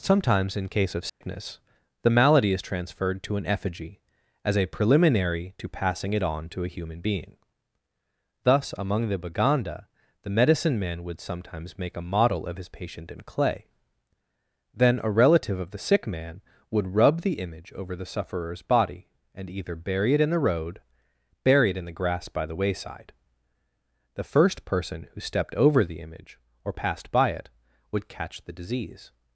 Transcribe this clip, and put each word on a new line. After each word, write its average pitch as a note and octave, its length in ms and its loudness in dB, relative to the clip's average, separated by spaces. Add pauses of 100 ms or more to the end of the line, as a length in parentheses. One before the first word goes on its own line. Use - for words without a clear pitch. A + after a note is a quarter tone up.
Sometimes G2 540 4
in F#2+ 100 -4
case G2 280 0
of F2 100 -2
sickness - 540 -10 (420)
the A#2+ 80 4
malady A#2+ 440 6
is F#2+ 100 -2
transferred F#2 580 -4
to - 140 -4
an G2+ 100 -4
effigy F2 560 -4 (420)
as G#2 140 0
a G2 80 4
preliminary G2+ 920 2
to G2 100 -8
passing F#2+ 440 -2
it G#2 100 0
on D#2+ 260 -4
to F#2 140 -6
a F2+ 40 -4
human E2 340 -10
being. G2 360 -4 (1040)
Thus C3+ 380 2
among G#2 300 -2
the G2 100 -2
Baganda G#2 680 -2 (360)
the G2+ 80 -6
medicine B2+ 480 4
man E2+ 240 -4
would F2 180 -8
sometimes F2 560 -10
make F2 180 -6
a F2 60 -6
model G2 460 0
of E2+ 100 -8
his F2 100 -10
patient - 440 -14
in D#2+ 100 -14
clay; - 460 -4 (1040)
then B2 300 4
a A2 80 0
relative A#2 480 4
of F#2 100 -6
the - 80 -12
sick - 300 0
man E2 340 -8 (300)
would F#2+ 240 -2
rub C#3 260 4
the F3+ 180 -2
image E2+ 340 -10
over F#2 220 -6
the F2+ 80 -8
sufferer's F2+ 600 -6
body G2 440 0 (280)
and F#2 160 -10
either F#2 240 -8
bury G2 400 0
it D3 60 2
in D3+ 100 0
the E3+ 80 0
road? F2 420 -2 (640)
bury C3 260 6
it F2+ 80 -2
in F2 80 -8
the F2 60 -10
grass F2 360 -2
by D#2+ 200 -4
the E2 80 -6
wayside. F#2 580 -4 (1000)
The G#2+ 80 -6
first - 420 4
person F2+ 480 -4
who - 60 -10
stepped - 340 -2
over C3+ 320 6
the E2+ 140 -10
image E2 400 -16 (260)
or G2+ 80 -4
passed - 380 -4
by B2+ 180 4
it - 220 -8 (400)
would G#2+ 160 -4
catch - 380 -10
the - 60 -12
disease. F#2 600 -8 (240)